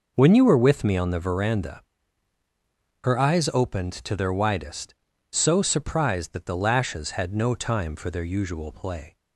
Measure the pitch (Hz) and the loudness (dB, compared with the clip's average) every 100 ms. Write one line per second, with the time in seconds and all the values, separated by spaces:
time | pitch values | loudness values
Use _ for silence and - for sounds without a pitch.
0 | _ - 143 226 262 139 127 143 107 92 | _ 4 6 8 6 6 4 4 0 0
1 | 90 87 90 90 104 110 67 - _ _ | 0 -2 -2 -2 0 -2 -4 -12 _ _
2 | _ _ _ _ _ _ _ _ _ _ | _ _ _ _ _ _ _ _ _ _
3 | 127 123 139 175 143 127 123 101 90 - | -2 2 2 2 0 0 0 -2 -6 -8
4 | - 98 95 92 107 98 71 - - _ | -8 -4 -2 0 0 -2 -6 -14 -14 _
5 | _ _ _ - - 180 196 156 - 160 | _ _ _ 0 2 2 2 -2 -2 -2
6 | 143 92 82 - - 87 101 127 127 82 | 0 -2 -4 -10 -6 -2 2 2 0 -6
7 | 76 - 92 104 120 120 - 113 82 76 | -8 -6 -4 -2 -2 -2 -2 -2 -4 -6
8 | 92 87 85 95 95 82 78 - 95 85 | -8 -6 -4 -4 -4 -6 -10 -10 -10 -10
9 | 78 _ _ | -12 _ _